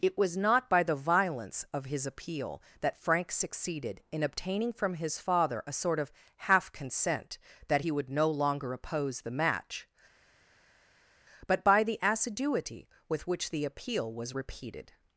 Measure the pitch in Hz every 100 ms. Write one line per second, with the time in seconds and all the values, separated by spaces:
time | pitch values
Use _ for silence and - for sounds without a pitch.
0 | 190 - 190 175 208 240 - 180 165 143
1 | 143 175 190 135 101 - - 147 131 143
2 | 135 - - 156 110 71 - - 147 -
3 | - 165 180 - 175 - - 160 123 98
4 | _ 156 147 - 185 196 233 - 196 170
5 | 160 - - 175 156 117 - - 180 156
6 | 143 - - _ - 190 - - 135 -
7 | 180 139 - - - - - 143 160 143
8 | 131 139 160 147 143 143 131 127 - 156
9 | 139 123 - 127 160 101 - - - _
10 | _ _ _ _ _ _ _ _ _ _
11 | _ _ _ - - 185 202 202 220 226
12 | 196 220 240 208 285 233 - 110 - _
13 | _ 156 - 175 - 156 143 - - 220
14 | 113 113 120 127 - - 117 - - _
15 | _